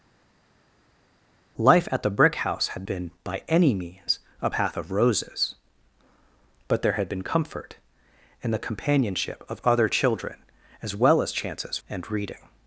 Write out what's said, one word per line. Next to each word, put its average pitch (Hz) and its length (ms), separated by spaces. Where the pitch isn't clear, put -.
Life 139 320
at 131 120
the 107 80
brick 139 240
house - 340
had 95 180
been 90 260
by 95 240
any 165 240
means 90 460
a 120 80
path 101 300
of 85 140
roses, - 640
but 117 160
there 107 160
had 95 100
been 95 140
comfort - 540
and 117 100
the 107 60
companionship 117 920
of 107 140
other 120 260
children, 113 460
as 101 120
well 131 280
as 87 80
chances - 580
and 92 220
reading. 104 260